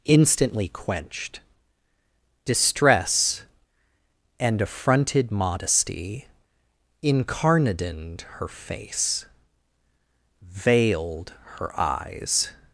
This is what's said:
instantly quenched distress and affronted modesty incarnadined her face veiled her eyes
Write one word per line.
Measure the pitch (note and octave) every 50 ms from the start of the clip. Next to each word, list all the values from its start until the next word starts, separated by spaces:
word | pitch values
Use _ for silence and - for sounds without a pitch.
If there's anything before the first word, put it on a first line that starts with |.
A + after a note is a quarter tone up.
| _
instantly | - D#3 D3+ D#3 - - - C#3 B2 - G#2+ G2
quenched | F2 - - - - F#2+ E2+ D#2+ - - - - - - - _ _ _ _ _ _ _ _ _ _ _ _ _ _ _ _ _ _ _ _ _
distress | - A#2+ - - - - - D3 C#3 B2 F2+ - - - - - - - - - _ _ _ _ _ _ _ _ _ _ _ _ _ _ _ _ _ _ _
and | B2+ A#2 A2 G#2
affronted | G2+ - - - - - B2+ C#3 C#3 - - C#3 B2+ A2+
modesty | G#2 G2+ F#2+ F2+ F2 E2+ E2 - - - - - E2+ E2 E2+ F#2+ G#2+ C3 - - _ _ _ _ _ _ _ _ _ _ _ _ _ _
incarnadined | - D3 C#3 C3+ B2 - - - - D#3+ E3 E3 D3 A2+ F#2 E2 F2 F2 E2 D#2 D#2+ E2 E2 - - - -
her | - F2+
face | - - - - - - - G#2+ - - - - - - - - - _ _ _ _ _ _ _ _ _ _ _ _ _ _ _ _ _ _ _ _ _ _
veiled | G2 F2+ F2+ F#2+ - B2 A#2+ A#2+ A2+ A2 F#2+ D#2+ E2 E2+ D#2+ D#2+ F2 - - - - - -
her | - F2 E2+ -
eyes | - E2+ D2 - - - - - - - - - - - - - - - _